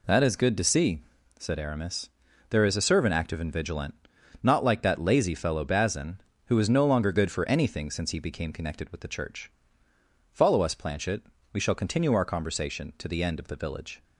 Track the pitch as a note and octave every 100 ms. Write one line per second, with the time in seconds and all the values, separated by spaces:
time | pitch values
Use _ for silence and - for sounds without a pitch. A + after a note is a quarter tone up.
0 | - G#2+ C#3 G2+ B2 G2 E2+ D#3 D#3+ D#2
1 | - _ _ _ - D#2 D2+ D2+ E2+ -
2 | - _ _ _ _ A2 G#2 G2 - F#3+
3 | A#2+ D#2+ D#2+ D#2+ E2 E2 D2+ D2+ C#2+ -
4 | _ _ _ - A#2+ D3 C3 G#2+ G2 C#2+
5 | E2+ C#3 F#2 D#2+ F2 D#2+ D2 F#2+ A2 D2
6 | D2 F#2 _ _ _ A#2 G#2+ C3 C#3+ B2+
7 | G2+ F#2 G2 - - C#3+ C3 - D2 -
8 | E2 D#2+ E2 - E2 - D#2+ - - -
9 | - - D2 - - _ _ _ _ _
10 | _ _ _ - F3 C3 E2+ - D#2+ D2
11 | - G#2 - _ _ G2+ - F#2+ F#2+ E3
12 | D#3+ G#2+ F2 E2+ D#2+ - D2 - C#2+ -
13 | D#2+ E2 F2 D#2 - - D2+ - - -
14 | _